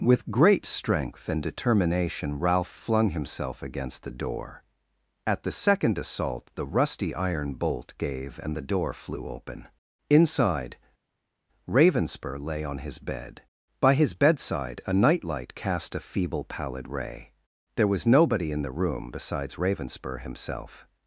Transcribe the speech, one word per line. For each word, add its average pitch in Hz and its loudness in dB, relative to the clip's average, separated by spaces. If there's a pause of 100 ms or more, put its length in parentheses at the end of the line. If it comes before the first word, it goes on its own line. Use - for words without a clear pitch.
With 120 4
great 160 4
strength - -2
and 78 0
determination 85 0
Ralph 87 2
flung 110 0
himself 71 -6
against 67 -6
the 62 -10
door. 57 -6 (640)
At 104 -2
the - -2
second 151 2
assault 67 -4
the 76 -4
rusty 95 -2
iron 76 -2
bolt 65 -4
gave 67 -4
and 76 -4
the 69 -8
door 85 0
flew 67 -8
open. 60 -10 (420)
Inside, 104 4 (920)
Ravenspur 95 2
lay 78 -4
on 71 -4
his 69 -8
bed. 58 -8 (400)
By 135 6
his 139 4
bedside 76 0
a 95 0
nightlight 92 2
cast - -2
a 82 -6
feeble 82 -2
pallid 67 -8
ray. 58 -8 (440)
There 110 4
was 98 2
nobody 117 4
in 76 0
the 69 -2
room 67 -2
besides 71 -6
Ravenspur 67 -4
himself. 62 -10 (200)